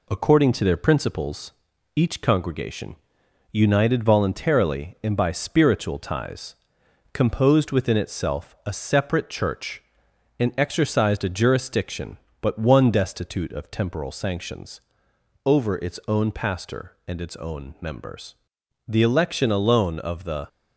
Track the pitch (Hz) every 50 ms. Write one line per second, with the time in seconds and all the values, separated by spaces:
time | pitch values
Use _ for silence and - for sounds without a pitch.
0 | _ _ 98 - - - 151 151 143 131 117 - 107 95 85 - - - 156 139
1 | - 95 - - 73 71 76 - - - _ _ _ _ _ _ _ _ _ 147
2 | 170 170 - - - - 107 92 - 90 78 82 64 50 - - - 50 - _
3 | _ _ _ _ _ _ _ _ _ _ - 107 107 104 101 101 107 117 127 123
4 | 110 113 107 104 101 95 92 - - 165 151 127 98 80 69 69 73 90 - _
5 | - 107 104 98 95 85 80 - - - _ 160 160 135 101 - - 87 73 71
6 | - - 78 65 53 50 50 - - - - _ _ _ _ _ _ _ _ _
7 | _ _ _ - 123 113 - - 131 139 151 156 143 - 139 131 123 - 113 107
8 | 98 - - - - 80 71 73 - - _ _ _ 104 95 - - - - 143
9 | - - 156 160 - _ - - 104 82 65 _ - - - - _ _ _ _
10 | _ _ _ _ _ _ _ - 123 127 127 - 143 - - - 151 - - -
11 | 110 104 104 101 - 92 90 95 113 123 131 127 - - - 110 95 - - -
12 | 67 52 50 - _ _ _ _ - 107 - - 110 117 131 135 131 120 101 107
13 | 92 - - - 90 _ - 98 82 - 55 73 - _ - - 101 90 - 80
14 | 71 65 - - - 98 90 82 - - - 50 50 - - - _ _ _ _
15 | _ _ _ _ _ _ _ _ _ 135 147 147 120 107 95 - - 87 - -
16 | _ - 107 107 110 110 - - - 107 92 85 - - - 53 - 90 _ _
17 | _ - 90 82 87 85 - - 65 82 80 71 69 67 65 _ - 80 71 57
18 | - 52 50 - - - _ _ _ _ _ _ _ _ _ _ _ - 107 110
19 | 113 117 123 151 170 - - - 139 113 104 101 101 110 120 117 101 87 80 78
20 | - 82 87 82 92 87 78 73 67 - _ _ _ _ _